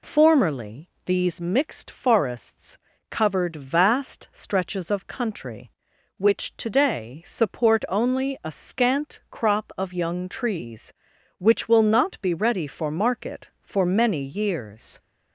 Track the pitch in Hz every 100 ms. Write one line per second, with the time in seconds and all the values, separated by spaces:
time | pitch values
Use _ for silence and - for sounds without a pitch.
0 | - - 311 311 180 135 107 117 165 _
1 | - 185 180 - 175 208 311 - - -
2 | 254 220 131 123 - _ - - _ _
3 | _ - 214 185 175 156 135 160 190 262
4 | 262 - - - - 190 180 196 170 202
5 | - - 233 202 127 110 - _ _ _
6 | _ _ 202 196 - - 226 240 285 139
7 | 110 143 - - 220 - 226 220 - 196
8 | 247 254 269 277 156 - - - 247 277
9 | 302 - _ - 220 208 - - 185 180
10 | 170 180 180 - 240 180 120 110 - _
11 | _ _ _ _ 190 226 - 226 214 220
12 | 359 - 185 170 220 202 147 - 151 160
13 | 220 247 - 85 - _ _ 202 180 196
14 | 233 160 135 175 214 165 107 104 - -
15 | _ _ _